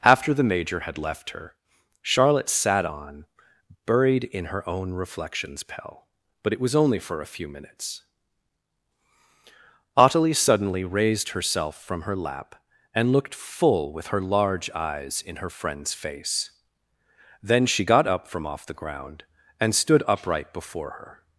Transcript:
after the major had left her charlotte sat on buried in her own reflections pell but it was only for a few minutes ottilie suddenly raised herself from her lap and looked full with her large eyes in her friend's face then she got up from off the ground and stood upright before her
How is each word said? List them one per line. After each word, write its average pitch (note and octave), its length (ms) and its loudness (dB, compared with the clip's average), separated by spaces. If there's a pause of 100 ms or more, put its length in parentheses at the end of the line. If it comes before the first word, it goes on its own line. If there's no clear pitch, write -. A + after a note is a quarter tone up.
after C3 300 6
the C#3 100 2
major F2+ 380 0
had E2 160 -8
left D#2 340 -6
her - 240 -16 (460)
charlotte C#3 480 4
sat G2 360 2
on D2 400 -10 (600)
buried B2+ 380 2
in F#2+ 220 -6
her F#2+ 220 -6
own F#2 260 -4
reflections E2 720 -8
pell - 440 -16 (360)
but G#2+ 100 0
it A2 60 -6
was B2+ 160 -2
only D3 240 4
for D#2 220 -6
a D2 40 -8
few - 220 -10
minutes - 560 -14 (1900)
ottilie D#3+ 380 6
suddenly G2 500 2
raised G#2 460 0
herself E2 520 -4
from F2 220 -6
her G2 120 -4
lap D2 400 -8 (380)
and A#2 180 2
looked C3 240 2
full E2+ 580 0
with D#2+ 140 -10
her G2+ 140 -2
large F#2+ 500 0
eyes D2+ 500 -6
in E2 160 -12
her F2+ 120 -8
friend's D2 440 -6
face - 580 -8 (920)
then A#2+ 220 4
she G#2+ 200 0
got A#2+ 240 6
up F#2 200 -2
from D#2+ 180 -6
off D2 200 -10
the - 80 -12
ground D2 500 -12 (360)
and A2 160 2
stood D3+ 320 4
upright F2 460 -2
before E2 380 -10
her - 320 -18 (140)